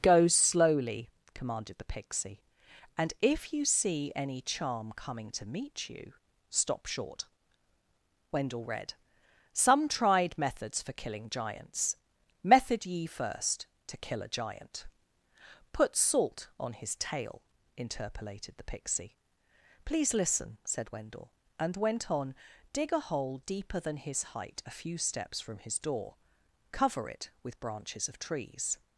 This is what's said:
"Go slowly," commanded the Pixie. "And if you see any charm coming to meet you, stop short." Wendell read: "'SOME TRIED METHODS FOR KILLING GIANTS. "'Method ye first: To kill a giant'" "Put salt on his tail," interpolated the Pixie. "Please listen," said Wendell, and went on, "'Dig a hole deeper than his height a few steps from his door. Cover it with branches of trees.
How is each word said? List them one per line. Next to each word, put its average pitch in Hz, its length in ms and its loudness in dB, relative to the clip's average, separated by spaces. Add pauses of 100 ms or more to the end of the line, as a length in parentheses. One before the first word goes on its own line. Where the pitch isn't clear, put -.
"Go 175 260 10
slowly," 143 800 6 (260)
commanded 110 420 -6
the - 80 -12
Pixie. - 560 -6 (560)
"And 160 240 0
if - 320 4
you 294 120 -2
see 151 500 2
any 135 260 -4
charm 113 520 -4
coming 113 400 -10
to - 120 -8
meet 196 440 -8
you, - 240 -14 (360)
stop - 380 0
short." - 400 -8 (1040)
Wendell 123 340 -2
read: 110 300 -8 (580)
"'SOME 285 340 6
TRIED 196 500 4
METHODS 131 440 -2
FOR - 120 -10
KILLING 107 360 -8
GIANTS. - 680 -4 (440)
"'Method 233 440 6
ye 175 200 -4
first: - 600 -4 (200)
To - 100 -12
kill 107 260 -6
a - 40 -10
giant'" - 600 -8 (880)
"Put - 220 4
salt - 520 2 (120)
on 120 140 -6
his - 220 -8
tail," - 480 -6 (340)
interpolated 107 800 -8
the - 60 -18
Pixie. - 540 -6 (680)
"Please 294 300 2
listen," 110 500 0
said - 280 -4
Wendell, 107 360 -12 (300)
and 170 160 0
went 220 340 0
on, 139 260 0 (360)
"'Dig 294 220 0
a 311 80 2
hole 135 380 -2
deeper 190 420 -4
than 151 160 -4
his - 340 -6
height - 340 -8
a - 60 -12
few 170 260 -8
steps - 440 -4
from 110 160 -10
his - 200 -6
door. 110 380 -4 (560)
Cover - 380 0
it - 220 -12 (120)
with - 160 -10
branches 107 480 -6
of - 100 -10
trees. - 640 -4 (180)